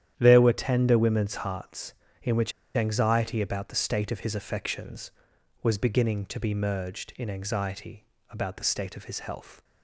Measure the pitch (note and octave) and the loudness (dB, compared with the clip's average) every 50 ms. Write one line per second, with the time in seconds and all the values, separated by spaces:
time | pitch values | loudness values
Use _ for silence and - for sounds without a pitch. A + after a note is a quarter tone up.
0 | _ _ _ _ B2 A#2+ B2 B2 B2 A#2+ A2+ - - - B2+ B2 B2 B2 A#2+ A2+ | _ _ _ _ 8 10 10 10 8 6 4 2 -2 0 2 2 4 4 4 4
1 | A2+ A2+ A2 A2 G#2 G2+ - - - G2 F#2+ F#2 - _ - - - - - _ | 4 4 2 2 0 -2 -4 -6 -6 -6 -6 -6 -10 _ -16 -14 -14 -16 -18 _
2 | _ _ _ _ - B2 A2+ A2+ A2+ - - _ _ _ _ B2 A2 A2 G#2+ A2 | _ _ _ _ -2 0 0 0 0 -2 -6 _ _ _ _ -2 0 0 2 2
3 | A2+ G#2+ A2+ A#2 A2+ - - A2+ G#2 F#2 G2+ G2 G2 - - - - - A#2+ G#2+ | 2 4 4 2 0 0 -2 -4 -2 -2 -4 -6 -6 -6 -6 -6 -4 -2 -2 -2
4 | G2+ - A2 - - A2+ G#2 G#2 - - - G#2+ - - - - G#2 - - - | 0 -2 -4 -4 -4 -6 -6 -6 -6 -6 -6 -6 -6 -6 -8 -8 -10 -12 -12 -14
5 | - - _ _ _ _ _ _ _ _ _ _ - A#2 G#2+ G2 - A#2 G#2 B2+ | -14 -16 _ _ _ _ _ _ _ _ _ _ 0 0 0 2 -2 0 2 2
6 | A#2 A2+ G#2+ G2+ G2 - - A2+ A#2 A2 G#2 G#2 G2+ G2+ G2+ F#2+ F#2 F#2 F#2 - | 2 2 0 -2 -6 -6 -6 -4 -2 -2 -2 0 0 -2 -2 -2 -4 -6 -8 -10
7 | - - - - B2 G#2 G2 F#2+ F#2+ G2+ A#2 G2+ G2 G2 F#2+ - - G2+ G2 G#2 | -14 -14 -10 -8 -8 -6 -6 -6 -6 -4 -2 -2 -2 -4 -6 -8 -12 -14 -16 -16
8 | _ _ _ _ _ _ - G#2 G#2 F#2+ - - - - - - G2 F2+ - G#2+ | _ _ _ _ _ _ -8 -6 -6 -6 -6 -6 -6 -4 -4 -4 -6 -8 -8 -12
9 | - - G#2+ - - - - - - - - - _ _ _ _ | -12 -12 -12 -10 -8 -10 -10 -10 -12 -20 -20 -20 _ _ _ _